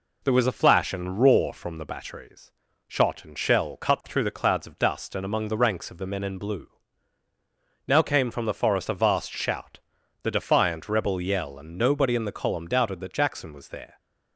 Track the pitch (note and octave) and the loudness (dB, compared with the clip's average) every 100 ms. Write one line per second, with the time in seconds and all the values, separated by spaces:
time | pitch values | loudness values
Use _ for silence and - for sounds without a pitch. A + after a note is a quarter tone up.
0 | _ _ - B2+ B2 - D3 G2 - F#2 | _ _ 2 2 2 4 6 6 2 -4
1 | F2+ F#2+ C3+ A2+ D#2 - F2+ D#2+ D#2 D2 | -4 4 6 6 4 -4 -8 -8 -8 -10
2 | - D#2+ B1 - - _ _ _ _ - | -10 -14 -16 -20 -20 _ _ _ _ 2
3 | G#2 - D#2 - - A#2 D#2 C#2+ - C#3 | 2 2 -14 -8 2 2 2 -4 -2 -2
4 | - C#3 G#2+ - A2 F#2 - - A2+ C#2+ | 0 -2 -2 0 0 0 -4 -2 -2 -2
5 | - G2 F#2+ A2 G#2+ G#2+ A#2+ F2+ - E2+ | -8 -6 -2 -2 -2 2 0 0 -10 -8
6 | F#2+ G2 G2 F#2+ G2+ F#2+ C2 _ _ _ | -6 -4 -4 -4 -6 -6 -8 _ _ _
7 | _ _ _ _ _ _ _ _ - C#3+ | _ _ _ _ _ _ _ _ 2 2
8 | D#3+ C#3+ B2+ A#2+ A2+ - A#2 G2 - F#2+ | 2 0 0 -2 -4 0 2 2 -2 2
9 | A2 F#2 - - - E2+ - - _ _ | 2 2 -2 -6 -4 -6 -8 -20 _ _
10 | _ _ A2+ G2 - D3 F#2 E2 - G#2+ | _ _ -4 -4 2 2 4 0 -2 0
11 | G2 F#2+ F2+ G2 D2 C#2 D#2 E2+ B2 C#3+ | 0 -2 0 -2 -2 -10 -12 -2 0 2
12 | B2+ A#2+ G#2+ - A#2+ F2+ E2+ B2+ A2+ F#2 | 0 0 -2 -4 -2 -2 -2 -2 -2 -4
13 | F2 - C#3+ - E2 C#2+ - - A#1 _ | -6 -2 -2 -4 -14 -14 -14 -14 -14 _
14 | _ _ _ | _ _ _